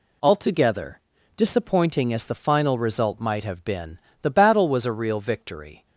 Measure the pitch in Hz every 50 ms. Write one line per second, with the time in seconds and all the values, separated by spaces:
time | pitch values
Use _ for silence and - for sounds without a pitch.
0 | _ _ _ _ - 143 202 196 - 233 175 160 135 117 101 98 78 67 - _
1 | _ _ _ _ _ _ _ - 220 208 - 240 - - - 180 170 165 - 151
2 | 127 120 117 113 - - - - - 151 147 147 147 143 131 117 117 113 104 -
3 | 117 107 98 107 113 113 107 104 101 101 92 85 _ 113 101 90 82 80 85 -
4 | _ _ _ _ - 147 131 196 202 214 226 214 185 156 135 123 113 123 110 107
5 | 117 110 107 107 101 117 110 - _ - 87 76 76 76 - - _ _ _